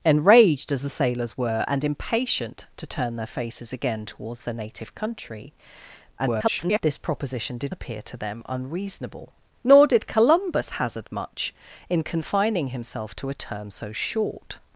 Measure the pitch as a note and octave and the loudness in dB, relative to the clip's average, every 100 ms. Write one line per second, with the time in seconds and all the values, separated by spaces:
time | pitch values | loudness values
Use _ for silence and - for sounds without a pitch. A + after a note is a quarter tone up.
0 | E3+ D3+ E3 A#3+ G#3 C#3+ - C3+ C#3 - | 4 4 8 8 8 4 0 -2 2 4
1 | C3 A#2+ A#2+ - A#2+ A2 - C#3 D3 D3 | 4 0 -4 -2 -2 0 0 0 -2 -4
2 | - A#3 B3+ - A2+ - - - D3 - | -2 -2 0 -2 -2 -10 -18 -14 -8 -4
3 | B2 A#2 A2+ - A#2 - A#2 B2 C3 A2 | -4 -2 -6 -6 -4 -4 -4 -2 -2 -2
4 | G#2+ - A2 A#2+ - A#2 A2 - A2+ - | -6 -8 -8 -6 -6 -6 -6 -8 -10 -6
5 | A3 A3+ - G#2+ C#3+ _ - - - - | -6 -6 -10 -12 -14 _ -20 -20 -20 -20
6 | - - B2+ A2+ - - F3 G#3 D#3 - | -20 -4 0 2 0 0 -2 0 0 -2
7 | - - C3 B2 - B2 C#3+ F3+ - G#2+ | -4 -4 -4 -4 -6 -4 -6 -6 -8 -6
8 | - A#2+ G#2 A2 - B2+ C3 E3+ G3 - | -8 -6 -8 -8 -8 -6 -6 -6 0 0
9 | B2 - - _ _ _ A#3+ C#4 C#4+ A#3+ | -2 -10 -16 _ _ _ 8 8 8 4
10 | - - A#3+ E4+ G4+ D#3+ - - B2 A2+ | 2 4 6 4 2 -2 -2 -2 -2 -4
11 | - G#2 F#2+ - - _ - - - E3+ | -6 -8 -8 -8 -8 _ -20 -20 -2 -2
12 | D#3 E3 - G3+ G#3+ G3+ C3+ B2 A#2 B2 | 0 -4 -2 0 0 0 -2 -2 -4 -4
13 | A2 - C3+ C3+ - G#2 G#2 - G#2 G#2 | -6 -6 -8 -6 -6 -6 -6 -8 -6 -4
14 | - A3+ F#3+ - - - _ | -2 -2 -2 -6 -14 -16 _